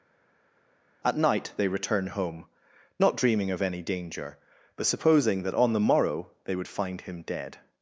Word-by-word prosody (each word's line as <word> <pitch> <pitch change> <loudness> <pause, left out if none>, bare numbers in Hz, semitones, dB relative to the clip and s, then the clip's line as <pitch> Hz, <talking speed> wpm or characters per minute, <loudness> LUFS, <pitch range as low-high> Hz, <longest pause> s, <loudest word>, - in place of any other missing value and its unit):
At - - +2
night - - +2
they 100 - +2
return 95 +1 -1
home, 85 -4 -5 0.5
not - - +4
dreaming 110 -6 +2
of 95 - -3
any 90 -2 -1
danger, 85 -5 -6 0.4
but - - -1
supposing 140 - +4
that 95 - -2
on 125 -2 +4
the 110 - +2
morrow 105 - +2
they 95 - -2
would 90 0 -5
find 95 -2 -5
him 90 -2 -10
dead. - - -7
95 Hz, 160 wpm, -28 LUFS, 90-105 Hz, 0.5 s, not